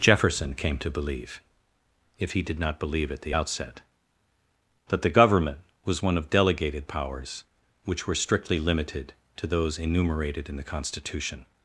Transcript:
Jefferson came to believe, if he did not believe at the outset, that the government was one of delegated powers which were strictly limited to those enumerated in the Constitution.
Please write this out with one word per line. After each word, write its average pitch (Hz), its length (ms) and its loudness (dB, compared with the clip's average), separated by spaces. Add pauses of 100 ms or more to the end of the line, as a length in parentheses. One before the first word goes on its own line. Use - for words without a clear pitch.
Jefferson 87 540 4
came 73 240 -2
to - 100 -4
believe, 69 540 -6 (720)
if 92 160 -4
he 95 80 2
did 82 180 -4
not 78 200 -2
believe 78 320 -2
at 67 100 -8
the 73 140 -4
outset, - 500 -4 (1080)
that 92 120 0
the 87 80 2
government 92 480 6 (280)
was 90 160 -2
one 90 160 2
of 78 120 -4
delegated 82 560 2
powers 67 580 -8 (420)
which 90 200 -4
were 90 80 -2
strictly - 460 0
limited 78 540 -2 (240)
to - 100 -6
those 80 300 0
enumerated 80 720 0
in 69 80 -8
the 69 60 -8
Constitution. - 840 -8 (180)